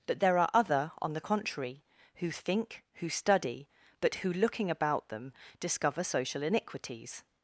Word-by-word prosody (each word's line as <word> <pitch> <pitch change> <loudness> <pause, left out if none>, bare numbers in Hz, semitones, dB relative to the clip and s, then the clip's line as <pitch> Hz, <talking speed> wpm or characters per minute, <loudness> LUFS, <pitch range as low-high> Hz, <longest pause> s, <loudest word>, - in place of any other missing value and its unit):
But - - -1
there 185 -2 +6
are 170 -1 +4
other, 150 -11 +4
on 155 - -2
the 155 - -4
contrary, 150 - -3 0.3
who 175 -2 -3
think, 215 +8 -3
who 170 - -6
study, 145 -8 +2 0.3
but 485 -3 +2
who, 185 -2 -1
looking 215 -1 +1
about 150 -2 0
them, 125 +5 -10 0.3
discover 170 -1 0
social 140 -4 -1
iniquities. 135 - -3
165 Hz, 155 wpm, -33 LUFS, 140-195 Hz, 0.3 s, there